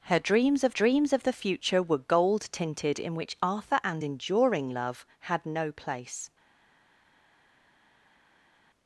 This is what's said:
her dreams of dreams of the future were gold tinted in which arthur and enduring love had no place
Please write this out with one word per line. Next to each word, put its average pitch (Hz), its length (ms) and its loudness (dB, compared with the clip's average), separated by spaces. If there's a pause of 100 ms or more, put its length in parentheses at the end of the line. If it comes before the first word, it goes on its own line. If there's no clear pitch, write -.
her 170 140 2
dreams 254 440 4
of 254 120 0
dreams 269 420 2
of 262 120 0
the 254 100 0
future - 480 0
were 165 180 2
gold 180 520 2
tinted 156 480 -4
in 165 160 -6
which - 260 -8
arthur 208 420 -2
and 160 200 -4
enduring 151 680 0
love 123 360 -6 (140)
had - 260 -4
no 156 260 -4
place - 580 -10 (2500)